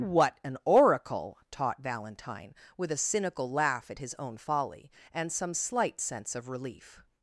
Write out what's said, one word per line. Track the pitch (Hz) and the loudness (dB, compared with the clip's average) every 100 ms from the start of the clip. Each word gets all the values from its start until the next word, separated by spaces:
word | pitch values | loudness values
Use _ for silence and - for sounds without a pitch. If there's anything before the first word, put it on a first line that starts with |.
"What | 214 170 139 - | 4 4 4 2
an | 139 131 | -10 -4
oracle!" | - 214 277 131 - 104 85 - _ | 6 8 8 6 0 -4 -4 -14 _
taught | - 131 - | -4 -2 -2
Valentine, | 131 117 107 104 - 104 98 - - - | -6 -6 -8 -12 -12 -12 -14 -20 -20 -6
with | 175 | -4
a | 147 | -2
cynical | - 214 185 - 127 | 0 0 0 -2 -2
laugh | 139 151 120 - | 2 2 0 -8
at | - | -12
his | 131 | -10
own | - 131 | -8 -10
folly, | 110 - 147 123 - - - - | -10 -2 0 0 -8 -20 -20 -10
and | 165 165 | -6 -4
some | - 175 | -4 -4
slight | 165 - 247 196 - | -4 -2 0 -2 -2
sense | - 120 104 | -8 -8 -8
of | 123 123 | -10 -8
relief. | 127 131 117 - - - _ | -8 -8 -10 -20 -20 -20 _